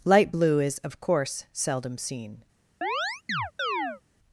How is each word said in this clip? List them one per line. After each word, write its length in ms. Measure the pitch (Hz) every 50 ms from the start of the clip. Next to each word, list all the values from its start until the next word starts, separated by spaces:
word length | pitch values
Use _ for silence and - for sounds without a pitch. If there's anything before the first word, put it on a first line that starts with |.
| _
Light 300 | 175 196 208 208 -
blue 300 | - 165 170 160 151 147
is 180 | 139 143 139 - -
of 160 | 147 - _
course 460 | - - 175 147 139 - - - - _
seldom 460 | _ - - 160 139 127 127 127 123 123
seen. 440 | - - 139 120 113 104 110 117 _ _ _ _ _ _ _ _ - - 480 587 719 807 1017 - _ - - - 855 679 _ - - - 1047 906 807 - - - _ _ _ _ _ _